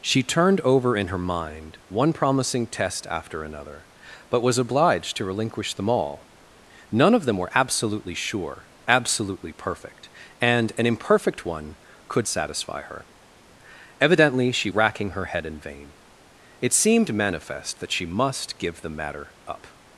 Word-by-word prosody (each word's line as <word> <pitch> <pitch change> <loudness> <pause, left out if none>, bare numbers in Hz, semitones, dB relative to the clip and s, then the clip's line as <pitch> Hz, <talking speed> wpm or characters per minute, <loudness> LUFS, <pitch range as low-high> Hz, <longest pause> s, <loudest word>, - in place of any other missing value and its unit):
She 130 - +3
turned 185 +7 +3
over 130 -2 +3
in 100 -1 -1
her 95 -1 -4
mind 80 -3 -7
one 130 - +2
promising 135 -4 0
test - - -4
after 80 - -7
another, 75 -1 -15 0.4
but 120 - +2
was 125 0 +2
obliged 130 +7 +2
to 110 - -4
relinquish 110 +2 -5
them 100 +3 -4
all 120 -12 -2 0.6
none 110 - +6
of 250 - +4
them 115 -5 0
were 90 0 -6
absolutely 105 -8 0
sure, - - -6 0.2
absolutely 110 -5 +1
perfect; - - -10 0.3
and 120 -3 +3
an 115 +1 +2
imperfect 195 - +1
one 75 -3 -9 0.3
could - - -1
satisfy - - -3
her. - - -15 0.9
Evidently 145 -8 +5
she 120 -4 0
racking 105 -1 +1
her 95 +1 -6
head 80 - -5
in 80 -1 -10
vain 70 0 -16 0.7
it 125 - 0
seemed 220 - +5
manifest 100 -7 -4
that - - -10
she 90 - 0
must 130 +11 -3
give 85 -1 -6
the 80 - -9
matter 75 -2 -10
up. - - -12
110 Hz, 150 wpm, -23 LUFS, 85-125 Hz, 0.9 s, none